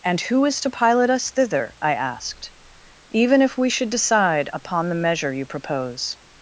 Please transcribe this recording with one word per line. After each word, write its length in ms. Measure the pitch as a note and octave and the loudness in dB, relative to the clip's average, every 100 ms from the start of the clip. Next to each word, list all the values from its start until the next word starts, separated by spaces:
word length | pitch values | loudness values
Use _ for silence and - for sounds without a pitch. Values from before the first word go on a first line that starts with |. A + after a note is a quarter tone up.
'And 160 | F#3 F3 | 0 -2
who 260 | - B3+ | 0 2
is 140 | C#4+ C4+ | 2 0
to 80 | C4+ | -4
pilot 400 | - A#3 A#3+ B3 | 0 2 4 4
us 180 | B3+ - | 2 0
thither,' 460 | - B3 D3 A#2 - | 0 0 0 -4 -4
I 140 | D3+ | -2
asked, 580 | B2 C3 A2+ - - - - - - - - - | 0 -4 -6 -12 -12 -18 -20 -20 -20 -20 -20 -4
'even 280 | A3 A#3+ C4+ | 0 4 6
if 160 | C4+ | 4
we 140 | - B3+ | 2 -2
should 220 | - A3+ | 0 -2
decide 580 | A#3 - A3 F#3 D#3 C#3 | -2 2 2 4 2 -2
upon 380 | D#3 - F3 E3+ | -8 -4 -2 -2
the 120 | E3+ | 0
measure 320 | E3+ E3+ C#3+ | 0 0 -2
you 140 | C3+ C3+ | -4 -6
propose? 680 | D3 - C#3 B2+ A#2+ - - - - | -8 -6 -6 -4 -8 -10 -10 -16 -20